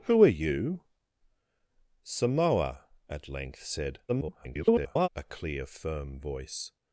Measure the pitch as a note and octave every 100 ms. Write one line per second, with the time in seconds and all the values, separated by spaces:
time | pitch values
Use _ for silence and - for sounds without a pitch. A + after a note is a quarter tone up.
0 | - A3+ F#3+ E2 D#2 C#2+ A#2+ F3+ _ _
1 | _ _ _ _ _ _ _ _ _ _
2 | - - B2 C#3 E3+ G#2+ C#2 B1+ _ -
3 | - D2+ - C2+ C2 - - - C#2+ -
4 | - B2+ G#2 - - - - A#3 - -
5 | F3+ - - - E2 C#2 C2 - E2 D2+
6 | C#2 C2+ D2 C2+ C2 - - _ _